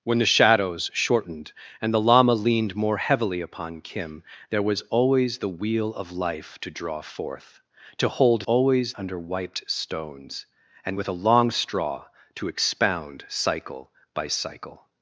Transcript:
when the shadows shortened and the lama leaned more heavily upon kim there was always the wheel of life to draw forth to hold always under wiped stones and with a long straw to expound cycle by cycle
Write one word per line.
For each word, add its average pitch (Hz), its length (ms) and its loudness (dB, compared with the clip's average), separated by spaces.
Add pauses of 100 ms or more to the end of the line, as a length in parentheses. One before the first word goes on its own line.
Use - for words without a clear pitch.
when 120 140 2
the 117 80 4
shadows 101 680 4
shortened 90 600 -2 (260)
and 110 140 0
the 110 80 4
lama 120 320 8
leaned 110 420 0
more 107 220 0
heavily 104 420 0
upon 82 420 -8
kim 78 420 -10 (260)
there 107 120 0
was 101 280 0
always 127 480 2
the 104 120 -4
wheel 107 440 -2
of 90 180 -8
life 87 500 -6
to 92 100 -10
draw 80 300 -8
forth - 600 -12 (360)
to 120 120 0
hold 120 380 2
always 127 520 2
under 92 220 -6
wiped 90 500 -8
stones 73 760 -8 (400)
and 95 120 -4
with 98 120 -2
a 98 40 -2
long 113 380 6
straw 80 560 -4 (300)
to 101 120 -6
expound 82 800 -2
cycle 78 600 -4 (240)
by 76 140 -6
cycle - 600 -10 (140)